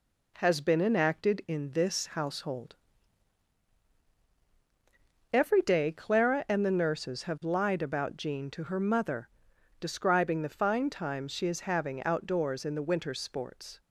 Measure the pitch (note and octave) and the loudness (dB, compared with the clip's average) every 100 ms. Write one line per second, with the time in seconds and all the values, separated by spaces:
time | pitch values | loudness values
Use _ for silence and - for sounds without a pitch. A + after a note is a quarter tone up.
0 | _ _ _ - F3+ D#3 D3 D#3+ G3+ A3 | _ _ _ 0 2 2 2 2 4 4
1 | D#3 D#3+ G#3 G3+ - D#3 C#3+ D3 F#3 - | 2 2 0 0 -4 -6 -2 0 0 -2
2 | - - C#3+ - D#3+ B2+ A#2 - _ _ | -6 -4 -4 -6 -8 -8 -10 -20 _ _
3 | _ _ _ _ _ _ _ _ _ _ | _ _ _ _ _ _ _ _ _ _
4 | _ _ _ _ _ _ _ _ _ _ | _ _ _ _ _ _ _ _ _ _
5 | _ _ _ A#3+ D4 G4+ F4+ F3 D3+ D#3+ | _ _ _ 2 4 4 4 4 2 -2
6 | - G#3+ A#3+ C#4 - G3+ G3+ F#3 D#3+ D#3 | 2 4 4 2 0 2 2 2 2 0
7 | - B2 - D#3 E3 F3+ G3+ F#3 D3 D3 | -4 -8 -6 -4 -2 0 0 0 -2 -2
8 | C#3 - D#3 C#3 C#3 - D#3+ F#3+ G3 A3+ | -4 -4 -4 -4 -6 -8 -6 -2 2 0
9 | G#3+ B2 A#2+ _ _ _ _ _ E3 - | 0 -6 -8 _ _ _ _ _ -8 0
10 | F#3+ F3+ F3 D#3+ D3+ - G3+ A3+ C#4 - | 4 4 4 0 -2 0 0 2 -2 -4
11 | D#3+ C#3 C#3 - F3+ E3+ - F3 D3 C3 | -4 -4 -6 -4 -2 -2 -2 -2 -2 -4
12 | D#3+ E3+ F3+ F3+ D3 C3+ D3+ D3+ D3 F3 | -2 -2 0 0 0 -2 -4 -4 0 0
13 | D#3 B2+ - C#3 B2 - - - _ | -2 -8 -6 -6 -8 -12 -18 -18 _